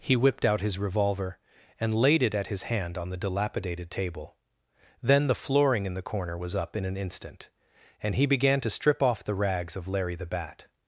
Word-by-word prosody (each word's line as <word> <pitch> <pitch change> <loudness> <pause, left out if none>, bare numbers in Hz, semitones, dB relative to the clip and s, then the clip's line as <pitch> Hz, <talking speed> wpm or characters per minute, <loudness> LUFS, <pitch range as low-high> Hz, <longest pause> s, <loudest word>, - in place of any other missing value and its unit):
He 130 -5 +4
whipped 130 +2 +3
out 105 0 +3
his 100 -2 -2
revolver 100 -2 -1 0.4
and 110 -1 0
laid 135 +6 +5
it 115 -3 +2
at 100 -2 -1
his 100 -3 -1
hand 95 -6 -3
on 85 0 -5
the 90 - -6
dilapidated 90 -2 -3
table; 85 -5 -5 0.7
then 140 +1 +5
the 130 - +3
flooring 135 -7 +2
in 95 - -4
the 95 0 -6
corner 90 -5 -5
was 90 0 -2
up - - -3
in 95 - -2
an 95 0 -3
instant, 95 -2 -3 0.5
and 105 -2 -2
he 135 - +4
began 135 0 +4
to 115 - -1
strip 145 +6 +2
off 120 -5 +2
the 105 - -2
rags 95 -4 -1
of 95 -1 -8
Larry 95 -2 -2
the 90 +1 -8
Bat. 85 -2 -7
100 Hz, 210 wpm, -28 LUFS, 90-120 Hz, 0.7 s, laid